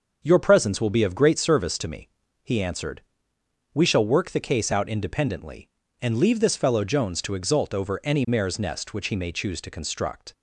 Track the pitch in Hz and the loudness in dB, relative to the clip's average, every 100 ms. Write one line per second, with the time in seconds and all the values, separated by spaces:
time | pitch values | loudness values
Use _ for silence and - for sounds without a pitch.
0 | _ _ 139 180 - 202 104 98 110 110 | _ _ 2 4 6 6 4 0 2 2
1 | 101 92 147 160 - 143 87 - 82 76 | 2 4 2 4 2 2 2 -4 -6 -8
2 | - _ _ _ - 117 92 - 78 62 | -14 _ _ _ -4 -2 -2 -4 -8 -10
3 | _ _ _ _ _ _ _ 139 170 135 | _ _ _ _ _ _ _ 0 4 4
4 | 107 147 180 147 - 127 - 101 101 107 | 4 2 0 -6 -2 -2 0 -2 0 -4
5 | 95 - 143 82 76 64 - _ _ _ | -4 -2 -2 -4 -10 -16 -20 _ _ _
6 | 123 113 196 233 214 - 139 117 101 143 | -2 2 2 4 0 2 0 0 0 0
7 | 104 87 - 95 90 151 104 101 98 95 | 0 -4 -6 -6 0 0 0 -4 -4 -4
8 | 147 147 117 120 95 87 92 73 - 107 | -2 0 0 0 0 -2 -6 -6 -8 -8
9 | - 104 87 - 107 80 - - 76 - | -4 -4 -4 -4 -6 -6 -8 -10 -10 -4
10 | 82 - - _ | -6 -6 -20 _